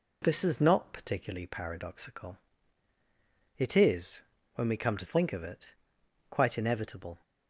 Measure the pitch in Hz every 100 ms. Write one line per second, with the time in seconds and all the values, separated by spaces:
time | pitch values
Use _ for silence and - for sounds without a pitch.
0 | _ _ - 156 185 139 151 190 - -
1 | - 98 - 92 87 - 85 85 87 -
2 | - - 90 95 _ _ _ _ _ _
3 | _ _ _ _ _ _ 131 190 185 87
4 | 87 - _ _ _ - 117 110 120 101
5 | 92 170 175 90 82 98 - _ _ _
6 | _ _ _ - 123 - 110 113 107 95
7 | 90 85 _ _